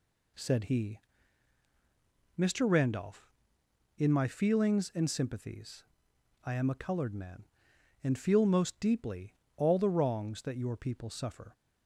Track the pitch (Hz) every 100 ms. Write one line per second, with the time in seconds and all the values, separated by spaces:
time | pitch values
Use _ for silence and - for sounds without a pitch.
0 | _ _ _ - - 123 98 127 107 110
1 | _ _ _ _ _ _ _ _ _ _
2 | _ _ _ - 180 - 247 170 131 107
3 | 98 - _ _ _ _ _ _ _ _
4 | 147 143 131 - 202 220 214 208 185 175
5 | 165 - 127 120 - 101 107 - _ _
6 | _ _ _ _ - 123 131 131 - 185
7 | 127 101 90 90 - _ _ _ _ _
8 | 135 131 - 208 214 180 175 _ 208 233
9 | 120 92 95 _ _ - 151 185 202 170
10 | 135 113 107 110 - 123 123 117 131 117
11 | 113 - 120 - - _ _ _